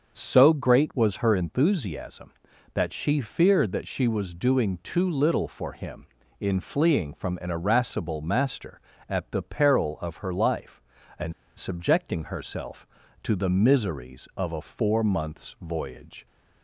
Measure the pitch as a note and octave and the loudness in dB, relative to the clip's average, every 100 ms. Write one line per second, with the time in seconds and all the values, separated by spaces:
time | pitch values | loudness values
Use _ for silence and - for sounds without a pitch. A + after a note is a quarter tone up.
0 | _ - - C3 D3 D#3 B2+ B2 D3+ - | _ -18 4 8 8 6 4 4 4 2
1 | A2 - A#2 G2 F2 - E3 F#3+ G#2+ C#2 | 0 2 2 2 0 2 2 2 -4 -8
2 | B1+ - - _ _ _ _ - F2+ - | -10 -14 -18 _ _ _ _ -4 -4 -2
3 | - D3 A#2 - F#3 F#3+ G#2+ F#2+ - - | -2 -2 -2 2 4 4 2 -2 -6 -2
4 | B2 A2 F#2+ E2+ B2 C3 G#2+ F#2 - F3 | 0 0 -4 -2 2 2 2 -2 -2 0
5 | F#3 D3 D3+ C3 D#2+ - D2+ - F2 - | 0 2 2 0 -4 -6 -8 -6 -10 -10
6 | - _ _ _ G2+ F#2+ - C#3 E3 C3 | -18 _ _ _ 0 0 -2 0 2 2
7 | D2 D#2+ F#2 F2+ F2+ E2+ F#2 A#2+ A#2+ - | -2 -6 -6 -4 -4 -2 2 2 0 -6
8 | E2+ D#2 D#2 G#2+ C#3 - - - _ - | -4 -6 -2 0 -2 -6 -14 -18 _ -20
9 | - F#2+ - - - - D3 B2+ D#2 - | -4 -4 -2 -6 -6 0 2 4 0 -4
10 | F2 - F#2+ F2+ A#2 B2 - - _ _ | -8 -6 -6 0 0 -2 -8 -20 _ _
11 | - - E2 - _ - - F2 E2+ F3 | -20 -8 -8 -8 _ -12 -8 -6 0 0
12 | - F2 - E2 - E2+ C#2+ - - _ | 0 -6 -4 -8 -8 -10 -10 -14 -20 _
13 | _ _ - G2+ F#2 F#2 A#2 C#3 G#2 C#2+ | _ _ -4 0 2 4 4 4 2 -6
14 | B1+ B1+ - - F2 D#2 - - G#2+ A2 | -10 -16 -14 -6 -4 -4 -8 -2 0 2
15 | A2 F2+ D#2 D#2 - - E2 E2 C#2 B1 | 2 0 -4 -8 -18 -14 -6 -4 -6 -10
16 | A#1 - - _ _ _ | -18 -20 -20 _ _ _